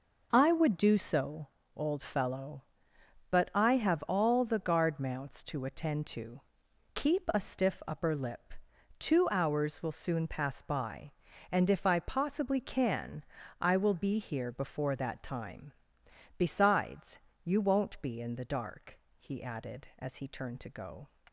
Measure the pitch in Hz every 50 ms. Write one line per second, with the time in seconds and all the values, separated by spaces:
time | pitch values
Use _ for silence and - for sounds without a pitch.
0 | _ _ _ _ _ _ - 247 285 320 339 320 330 262 185 - 208 208 214 202
1 | - - - 143 135 139 151 156 151 _ _ _ _ _ _ - 147 151 147 139
2 | - - - 143 127 127 127 135 135 143 147 135 _ _ _ _ _ _ _ -
3 | - _ _ - - _ - 180 180 - - 202 214 233 262 262 220 202 170 151
4 | - - 180 196 214 233 240 247 254 220 233 208 - - 170 165 165 160 151 139
5 | 135 131 127 127 139 139 - - - - - 143 127 135 - - - 156 151 151
6 | 147 - - - 113 113 120 135 _ _ _ _ _ _ _ _ _ _ _ -
7 | - 294 349 381 - - - 208 - - - - 190 190 - - - - 156 -
8 | - 160 156 143 131 120 120 - _ _ - - - _ _ - _ _ - _
9 | - - 311 339 359 - 214 190 170 151 147 147 151 151 - - - 160 151 -
10 | - - 170 165 160 156 - - 147 139 - - - - 147 139 120 110 73 65
11 | - 143 _ _ _ - - - - - - 185 180 180 202 - - 196 175 175
12 | - - - 269 285 294 - - 277 240 269 262 262 - - 262 262 220 156 104
13 | 67 64 - 151 - - - - - - - _ - 175 185 190 196 208 196 165
14 | 196 196 208 220 - - 151 131 123 123 120 - 139 - - - 147 143 135 127
15 | 135 120 - - - - 139 120 110 95 - - - 147 _ _ _ _ _ _
16 | _ - - - - - - - 180 170 - - 202 208 202 156 98 - 67 73
17 | - - - - _ _ _ _ _ 170 185 220 202 196 190 202 202 - - -
18 | - 135 117 117 117 120 120 120 123 - 147 127 113 98 - - _ - - _
19 | _ _ _ _ - - 139 - - 123 117 113 - 107 110 135 - - - -
20 | 135 131 - - 139 135 - - 131 123 120 143 - 120 - - 98 90 69 90
21 | 143 - _ _ _ -